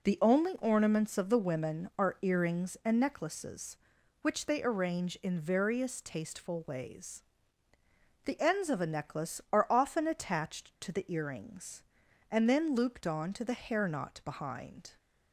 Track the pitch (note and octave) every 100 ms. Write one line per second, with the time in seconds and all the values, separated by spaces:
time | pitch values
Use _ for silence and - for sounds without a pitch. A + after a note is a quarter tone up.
0 | - G3+ A3 C#4 E4+ F#4+ A3+ G#3+ G#3+ G#3+
1 | G#3 - F#3+ A#3+ F3+ D#3+ D#3 D#3 E3+ -
2 | F#3+ - G3 F3+ E3+ E3+ F3+ - A3+ A3+
3 | C#4 - D#3 - - - - - _ _
4 | _ _ D4+ - - D4+ B3 G3+ F3+ F3
5 | F3+ - F#3+ F3+ D#3 F#3 G3+ A#3+ B3+ -
6 | - D#3+ D#3+ - - E3+ D#3+ C3 B2 -
7 | - - _ _ _ _ _ _ _ _
8 | _ _ - - D4 G4 E4+ G#3+ E3 D#3
9 | - D#3 E3 - _ G#3+ - A#3+ C4+ E4
10 | D#4+ D#4+ - E3+ D#3+ - - _ - E3
11 | - E3 D3 B2+ - - - - _ _
12 | _ _ _ A3 A3+ C#4 E4 A#3+ B3 -
13 | F3 D#3 E3 G3+ A#3 A#3+ - G#3+ G3 D3+
14 | C3+ - - - C#3+ A#2+ - - - -
15 | _ _ _